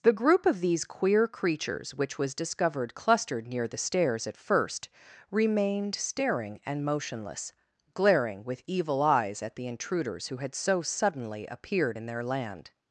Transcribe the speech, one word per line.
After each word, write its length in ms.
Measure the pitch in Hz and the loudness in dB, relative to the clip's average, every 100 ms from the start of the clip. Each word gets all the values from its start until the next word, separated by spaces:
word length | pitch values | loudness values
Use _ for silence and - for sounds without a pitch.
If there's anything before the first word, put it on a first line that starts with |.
The 100 | 226 | 6
group 340 | 214 254 370 370 | 6 4 6 4
of 140 | 196 | 2
these 220 | 175 170 | 2 0
queer 440 | - - 190 208 226 | -2 0 4 4 2
creatures 640 | - 190 156 - 87 - | 0 -2 0 -2 -4 -6
which 240 | 139 139 - | -4 -4 -2
was 160 | 139 | -4
discovered 640 | 135 165 - 170 147 120 | -2 -6 0 -2 0 -6
clustered 520 | - - 226 - 120 117 | -2 2 2 2 -6 -4
near 220 | 123 117 | -4 -4
the 80 | 120 | -4
stairs 500 | - 190 156 113 - | -2 2 2 2 -4
at 120 | - | -10
first 500 | - 190 107 - - _ - - _ | 2 2 2 -4 -12 _ -20 -20 _
remained 640 | 208 220 214 202 202 202 | 0 2 2 0 0 -4
staring 680 | 196 - - 269 147 104 107 | -4 -6 -2 0 0 -2 -8
and 220 | - 143 147 | -6 -2 0
motionless, 640 | 147 - 117 101 71 - _ _ _ _ | -2 -4 -8 -8 -10 -12 _ _ _ _
glaring 520 | - 202 165 120 98 117 | 4 6 6 2 -4 -8
with 180 | 127 - | -8 -4
evil 360 | 185 156 139 | -2 0 2
eyes 400 | 147 135 104 104 | 4 4 2 -4
at 140 | 107 - | -8 -6
the 120 | 123 | -8
intruders 600 | 117 - 180 127 87 - | -8 -4 -2 -2 -6 -8
who 100 | 127 | -8
had 180 | 135 | -6
so 280 | - - 185 | -4 0 0
suddenly 640 | 160 - 208 147 113 107 104 | -2 0 0 0 -8 -8 -10
appeared 520 | 117 - 196 135 110 | -12 -4 0 0 -2
in 80 | |
their 180 | 113 117 | -6 -6
land. 500 | 120 135 113 90 - _ _ | -4 -4 -4 -10 -16 _ _